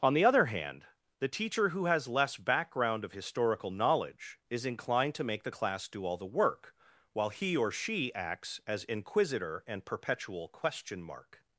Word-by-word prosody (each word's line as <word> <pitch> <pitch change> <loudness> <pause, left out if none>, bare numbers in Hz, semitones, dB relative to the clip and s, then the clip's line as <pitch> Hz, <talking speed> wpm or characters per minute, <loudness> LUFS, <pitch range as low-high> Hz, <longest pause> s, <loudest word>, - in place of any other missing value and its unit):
On 130 +2 +7
the 160 - +7
other 260 +3 +9
hand, 75 - -5 0.3
the 135 - +1
teacher 215 +7 +1
who 185 0 -2
has 165 -6 +3
less 140 +3 +3
background 120 -9 +1
of - - -12
historical 110 +3 -1
knowledge 95 - 0
is 120 +1 -3
inclined 125 +3 +1
to 155 - -2
make 105 -2 -3
the - - -4
class 95 0 -3
do 100 -3 -7
all 90 0 -1
the 95 - -11
work 95 - +1 0.4
while 105 -1 0
he 180 - -2
or - - +3
she 185 - -1
acts - - -5
as 105 -3 -3
inquisitor 115 - 0
and - - -7
perpetual - - -4
question 90 - -4
mark. 85 - -15
120 Hz, 175 wpm, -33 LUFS, 105-155 Hz, 0.4 s, other